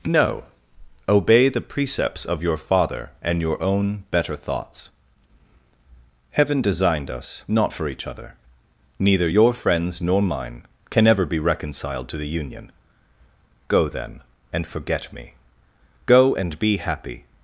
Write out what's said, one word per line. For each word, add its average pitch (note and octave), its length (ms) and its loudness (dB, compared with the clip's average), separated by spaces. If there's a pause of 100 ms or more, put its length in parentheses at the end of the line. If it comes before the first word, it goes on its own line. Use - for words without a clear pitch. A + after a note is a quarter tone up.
No. C3 380 0 (640)
Obey A2 420 6
the A#2+ 120 -2
precepts - 640 -4
of E2 160 -4
your E2 160 0
father D2 540 0 (100)
and E2+ 200 -2
your D#2+ 200 -2
own G2+ 500 -2
better E2 240 0
thoughts. - 540 -8 (1400)
Heaven C#3+ 300 0
designed E2+ 500 0
us - 360 -10
not G#2+ 260 0
for D#2 180 -6
each - 180 -10
other. A1+ 280 -14 (640)
Neither F#2+ 300 2
your G#2+ 260 6
friends F2 480 0
nor F#2 200 2
mine B1 420 -4 (260)
can A2 180 4
ever G2 180 4
be D#2 140 -2
reconciled C#2+ 720 -4
to D#2 80 -10
the D2+ 100 -6
union. D2 440 -8 (1000)
Go E2+ 200 2
then A#1 320 -10 (320)
and E2+ 140 -4
forget - 460 -6
me. - 220 -16 (720)
Go C3 280 6
and F2 240 -4
be G#2+ 180 2
happy. C#2 480 -8 (180)